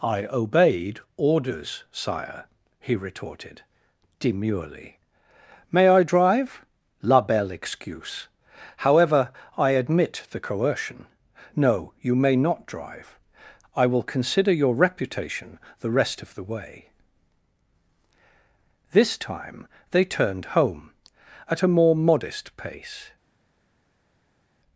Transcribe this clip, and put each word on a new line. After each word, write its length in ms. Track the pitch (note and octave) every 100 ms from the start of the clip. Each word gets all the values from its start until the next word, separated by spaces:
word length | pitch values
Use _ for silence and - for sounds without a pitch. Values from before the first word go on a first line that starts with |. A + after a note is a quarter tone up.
"I 240 | A#2 G#2
obeyed 720 | G#2 C3 A2 D#3+ F3+ F2+ F#2 A2+ _
orders, 680 | - D3 D#3+ C3 A#2+ D2 - -
sire," 560 | - - E2+ - - - _ _ _
he 160 | -
retorted 640 | A2 F#2+ - F2+ D2 - - _ _ _ _ _ _
demurely. 800 | B2 G2 A2 G2 D#2 C#2 - _ _ _ _ _ - - _
"May 160 | F3 F#3
I 140 | F#3
drive?" 640 | E3+ F3+ F3+ A#3 C4 - _ _ _ _
"La 180 | G#2+ C3
belle 300 | A2+ A2 G2+
excuse! 760 | F2+ - - - D#2+ - - - _ _ - - -
However, 540 | C#3 D#3 E3 D3 B2+ - - -
I 140 | C#3
admit 520 | C3+ B2 E3+ D#3+ - -
the 80 | G#2
coercion. 680 | - G2+ C3 - - - - _ _ - -
No, 380 | - C#3 G2+ E2 _
you 140 | B2+
may 220 | B2+ C#3 B2+
not 280 | D#3 -
drive; 540 | - F2+ - - - _ _ _ - _ _
I 120 | - B2+
will 160 | B2
consider 500 | - E3 D3+ - G3
your 220 | E3+ C#3
reputation 840 | A#2+ F3 - F#2 - D2+ - - F2 - _
the 100 | A2+
rest 320 | B2 A2+ -
of 120 | -
the 100 | -
way." 460 | F#2+ A2 F2 - _ _ _ _ _ _ _ _ _ _ _ _ _ _ _ _ _ _ _ _ _
This 240 | G3 A#3 -
time 500 | - E2+ - - - _ _
they 140 | F3
turned 500 | F#3 - A2+ F#2+ F2+ F3
home, 360 | B2+ D#2 - _ _ _ _ - -
at 120 | E3
a 140 | F#3
more 220 | F3 E3 D#3+
modest 580 | D#3+ D3+ D2 - -
pace. 560 | - - C#2+ - - - _ _ _ _ _ _ _ _ _ _ _ _ _ _ _ _